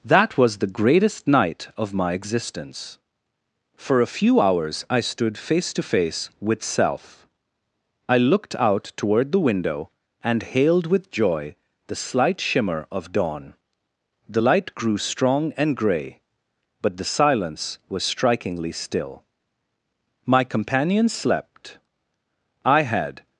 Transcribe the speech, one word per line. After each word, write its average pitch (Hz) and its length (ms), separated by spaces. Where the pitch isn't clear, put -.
That 151 320
was 117 220
the 101 240
greatest 170 480
night 110 480
of 101 180
my 90 200
existence. 95 840
For 127 240
a 196 300
few 254 100
hours 85 500
I 123 120
stood 110 380
face - 360
to - 80
face - 480
with 110 220
"self!" - 680
I 127 100
looked 139 360
out 107 420
toward 117 360
the 190 100
window 85 480
and 117 320
hailed 165 320
with 185 240
joy 82 460
the 101 80
slight 139 440
shimmer 87 520
of 87 200
dawn. 76 440
The 110 120
light 143 360
grew 110 220
strong 139 580
and 143 220
gray, 82 420
but 95 160
the 92 80
silence 107 840
was 92 160
strikingly 90 680
still. 69 500
My 127 180
companion 143 640
slept. - 720
I 143 160
had 92 440